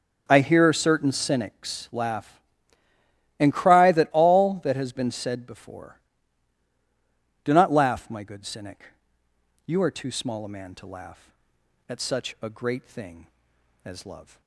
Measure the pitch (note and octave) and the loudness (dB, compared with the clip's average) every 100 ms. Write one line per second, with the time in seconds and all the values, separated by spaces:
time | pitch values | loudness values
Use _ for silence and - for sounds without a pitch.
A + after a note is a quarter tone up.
0 | _ _ - C#3 C3 E3 E3 D3 D#3+ D#3 | _ _ 4 4 6 4 4 2 0 0
1 | C#3 C3 - C3+ G2 _ - - - A2+ | -2 -4 -4 -4 -4 _ -14 -14 -10 -8
2 | A#2 A2 - _ _ _ _ _ _ _ | -6 -6 -12 _ _ _ _ _ _ _
3 | _ _ _ _ D3 - F#3+ F3+ F#3 E3 | _ _ _ _ 0 2 6 8 8 4
4 | D3+ D#3 E3+ F#3 G3 F#3+ D3 C3 C3 A#2+ | 0 2 4 4 2 -2 -4 -4 -6 -4
5 | B2 - C3 B2 A#2+ A2+ - F#2+ - _ | -6 -4 -8 -10 -12 -20 -18 -20 -20 _
6 | _ _ _ _ _ _ _ _ _ _ | _ _ _ _ _ _ _ _ _ _
7 | _ _ _ _ - D#3 F#3 D3 C3 A2 | _ _ _ _ 2 4 4 2 2 -2
8 | - A2+ G2+ G2+ G2+ A#2 G2+ - - _ | -10 -14 -14 -16 -14 -14 -16 -18 -20 _
9 | _ _ _ _ _ _ - F3 E3+ - | _ _ _ _ _ _ -6 -2 -2 -4
10 | C3 - C3 G#2+ G#2+ G2+ F#2+ F#2+ F#2 F#2 | -10 -8 -8 -10 -10 -14 -14 -18 -16 -16
11 | F2+ F2+ _ _ _ _ _ _ - B2 | -16 -20 _ _ _ _ _ _ -16 -12
12 | - B2+ - - A2 G#2+ A#2+ B2+ _ - | -6 -6 -6 -12 -14 -8 -6 -6 _ -16
13 | F#2+ E2+ D#2 _ _ _ _ _ - F2+ | -16 -18 -20 _ _ _ _ _ -16 -16
14 | G2 D#2+ D#2+ _ | -16 -18 -20 _